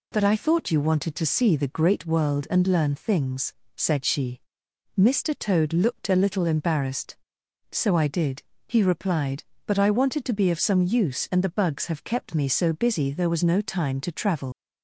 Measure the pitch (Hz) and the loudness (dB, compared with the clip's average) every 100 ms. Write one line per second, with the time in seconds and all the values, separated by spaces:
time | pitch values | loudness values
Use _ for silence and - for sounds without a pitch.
0 | _ 214 202 214 - 330 - 156 151 156 | _ 0 2 2 2 0 2 0 2 0
1 | - - 160 - 247 147 139 - 160 208 | -2 -4 -4 0 2 2 0 0 0 0
2 | 165 160 147 143 143 180 185 180 147 143 | -2 0 0 -2 0 0 2 2 0 -2
3 | - 185 131 131 - _ - - - 143 | 0 0 0 -4 -8 _ -20 -6 -2 -2
4 | - - 127 123 _ _ _ _ _ - | -2 -4 -4 -8 _ _ _ _ _ 2
5 | 208 277 - 294 - 175 151 165 220 - | 2 2 -4 -4 0 2 2 2 0 -2
6 | - 185 196 190 170 156 175 156 135 135 | 0 2 2 0 0 0 0 0 -2 -6
7 | - - _ _ _ _ _ - 214 175 | -12 -18 _ _ _ _ _ -4 0 2
8 | 151 175 151 135 _ - _ 233 185 175 | 0 0 -2 -4 _ -20 _ 2 2 0
9 | 196 165 139 139 _ - - 196 202 208 | 0 0 -2 -4 _ -16 -4 0 2 2
10 | 269 302 - 208 185 165 - 185 180 240 | 0 -2 -4 0 0 0 0 2 2 2
11 | 165 127 - 185 180 - 180 143 - 160 | 0 -2 -2 0 0 0 -2 -2 -6 -8
12 | - 247 - 156 139 - 170 156 240 196 | -4 -6 -2 -2 -2 0 -2 0 0 0
13 | 139 151 175 165 170 180 208 185 143 135 | -2 0 -2 2 2 2 -2 -4 -2 -2
14 | 175 - 208 160 131 - _ _ | -6 -4 -2 -2 -4 -10 _ _